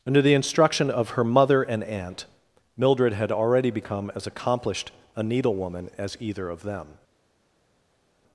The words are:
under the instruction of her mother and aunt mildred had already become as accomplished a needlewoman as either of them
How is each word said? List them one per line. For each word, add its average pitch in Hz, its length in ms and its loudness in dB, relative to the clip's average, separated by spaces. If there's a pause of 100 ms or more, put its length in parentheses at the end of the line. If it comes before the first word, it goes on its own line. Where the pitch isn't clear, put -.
under 139 160 6
the 143 120 6
instruction 143 560 2
of 113 220 -2
her 123 120 0
mother 135 380 4
and 117 220 -4
aunt 92 420 -10 (500)
mildred 123 380 2
had 104 180 -2
already 120 380 2
become 101 460 -6
as 104 100 -8
accomplished - 680 -4 (240)
a 110 60 -6
needlewoman 98 760 -4
as 101 220 -8
either 98 300 -8
of 85 140 -12
them 85 340 -12 (1400)